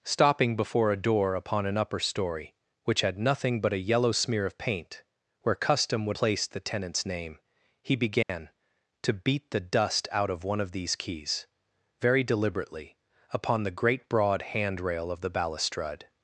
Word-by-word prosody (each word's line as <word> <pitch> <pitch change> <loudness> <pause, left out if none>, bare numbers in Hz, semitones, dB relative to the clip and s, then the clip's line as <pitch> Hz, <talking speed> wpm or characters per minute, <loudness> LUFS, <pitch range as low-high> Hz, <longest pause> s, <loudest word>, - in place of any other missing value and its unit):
Stopping 140 -6 +5
before 110 0 +2
a 100 -1 -1
door 100 -4 +3
upon 100 +2 -2
an 100 +2 -1
upper 105 -1 -1
story, 85 -6 -2 0.3
which - - +4
had 95 +1 -1
nothing 130 -1 +1
but 105 - +2
a - - +1
yellow 115 +5 +3
smear 105 -2 +2
of 90 - -10
paint - - -5 0.4
where - - +2
custom 110 -3 +2
would 105 0 -1
placed 105 -3 +1
the 100 - -6
tenant's 95 -4 -2
name, 85 -4 -7 0.4
he 135 - +2
began 105 - 0 0.5
to - - +2
beat 135 +9 -1
the 105 - 0
dust 90 - +1
out 100 -1 +1
of 90 -1 -5
one 105 +2 -1
of 95 -3 -4
these 90 -3 -1
keys, 75 -2 -4 0.5
very 125 +3 +5
deliberately, 110 -4 -2 0.3
upon 115 -3 0
the 100 - -2
great 120 +7 +1
broad 100 -4 +3
handrail 90 -5 -2
of 90 0 -6
the 95 - -3
balustrade. 80 -3 -2
105 Hz, 170 wpm, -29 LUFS, 95-115 Hz, 0.5 s, Stopping